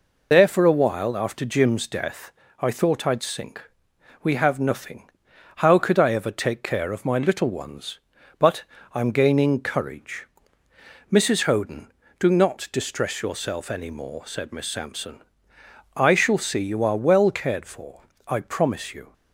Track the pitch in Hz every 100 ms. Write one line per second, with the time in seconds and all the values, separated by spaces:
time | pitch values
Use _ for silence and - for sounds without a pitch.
0 | _ _ _ 156 196 - 175 147 131 87
1 | 107 113 110 - 127 135 127 113 - 90
2 | 80 - - _ _ _ 127 - 170 151
3 | 143 123 - - 76 - - _ _ _
4 | _ - 160 135 151 131 135 - - 117
5 | _ _ _ _ - - 160 175 - 180
6 | 139 113 110 - 123 117 - 104 85 104
7 | 135 127 151 185 135 87 71 71 - -
8 | _ _ - _ 156 - - - - 123
9 | 120 117 139 139 143 135 - 139 71 73
10 | - - - _ _ _ _ _ - -
11 | _ 208 208 208 - 110 95 73 - _
12 | _ _ 180 175 185 - - 131 - -
13 | 107 - 104 92 - 85 - 95 85 76
14 | 69 78 - - 80 82 - - 78 -
15 | - 67 _ _ _ _ - - _ -
16 | 139 180 - 214 - 107 98 107 113 107
17 | 135 190 202 - 139 95 - - 73 -
18 | _ _ - 120 - - 156 92 - 71
19 | 65 _ _